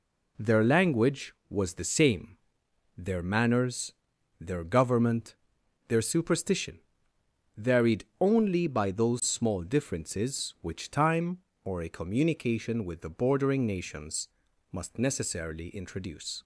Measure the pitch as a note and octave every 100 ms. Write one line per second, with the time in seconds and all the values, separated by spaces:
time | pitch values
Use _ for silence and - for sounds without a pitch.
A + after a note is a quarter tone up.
0 | _ _ _ - G#2+ A2 A2+ D#3 F#3 A#2+
1 | B2 C#3 - _ _ F#2+ F#2 - E2+ -
2 | D3+ F#2+ - - _ _ _ _ _ -
3 | F#2 F2+ F2 G#2+ A#2 B2 B2+ B2 - _
4 | _ _ _ _ E2+ F2+ E2+ B2 B2 A#2+
5 | A#2 A#2 - _ _ _ _ _ _ A#2
6 | A2 E3 E3 E3+ - F#3 - - _ _
7 | _ _ _ _ _ - A2 B2 A#2 G#2+
8 | - _ F#3 A3+ G#3+ F3 E3+ A#2 G2 F#2+
9 | A#2 B2 - - A#2 G2 F2 C#3+ - F2
10 | - F#2+ B2 C#3 - - E2+ E2+ - C#3+
11 | D#3 E3 E3+ F3+ _ _ - F2+ E2 -
12 | E2+ A2+ D#3+ D3 B2 A2+ - A#2 F2+ E2
13 | F2 E2+ B2 C#3 C3+ C3+ A#2 F#2 - D2+
14 | D#2 - - _ _ _ _ F#2+ - -
15 | C3 - G#2+ F2+ E2 D#2+ E2+ - F2+ G2
16 | F#2 - - -